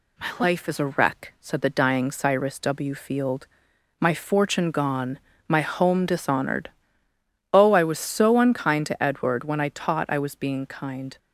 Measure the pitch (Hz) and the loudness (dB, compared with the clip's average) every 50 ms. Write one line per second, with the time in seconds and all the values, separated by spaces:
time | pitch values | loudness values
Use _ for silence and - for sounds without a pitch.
0 | _ _ _ _ - - - - 180 180 180 170 - - 156 - 147 139 135 - | _ _ _ _ -12 -12 -4 0 0 0 0 0 -4 -8 -4 -2 -4 -2 2 2
1 | 117 78 - _ - - _ _ _ - - 139 - 139 - - 135 131 131 131 | 2 2 2 _ -20 -20 _ _ _ -6 -4 -2 -2 0 2 2 2 2 2 0
2 | 127 135 - - - 139 135 131 143 139 - - - 139 143 - 147 139 139 - | -2 -4 -4 -2 -2 0 0 0 -2 -6 -8 -4 -4 -4 -4 -4 -6 -8 -8 -10
3 | - - 139 139 135 135 131 139 - _ _ _ _ _ _ _ _ _ _ _ | -8 -8 -6 -4 -4 -4 -6 -6 -10 _ _ _ _ _ _ _ _ _ _ _
4 | 165 170 160 - - - 202 202 202 196 - - 175 165 151 147 143 139 135 131 | 0 0 0 -2 -4 0 2 2 2 2 0 -2 -2 0 0 0 0 0 -2 -2
5 | 127 127 135 - _ _ _ _ _ - 160 156 147 - - - 180 180 180 185 | -4 -6 -8 -10 _ _ _ _ _ 0 0 0 0 -2 0 2 2 2 4 2
6 | 185 170 180 170 - - 139 131 135 - - - 160 - _ _ _ _ _ _ | 0 0 -2 -4 -2 -2 -2 -2 -2 -2 -4 -6 -6 -10 _ _ _ _ _ _
7 | _ _ _ _ _ _ _ _ _ _ - 196 208 214 208 180 165 160 156 - | _ _ _ _ _ _ _ _ _ _ 6 6 8 8 6 4 4 2 -2 -6
8 | - - - - 214 220 233 240 240 247 240 - - 160 151 151 151 - 147 - | -6 -8 0 2 4 4 6 6 4 4 2 2 0 0 2 2 0 -4 -4 -2
9 | 127 143 139 - - 127 123 120 147 147 151 151 147 147 _ - - - 160 156 | -2 -2 -2 -2 -2 -2 -2 -2 -4 -4 -4 -2 -2 -4 _ -4 -4 -2 -2 -2
10 | - - 151 143 143 143 - _ 135 139 135 135 135 _ - - 139 139 131 131 | -2 -2 -2 -4 -4 -6 -6 _ -6 -4 -4 -6 -8 _ -12 -10 -10 -10 -8 -8
11 | 135 135 - _ _ _ | -10 -12 -14 _ _ _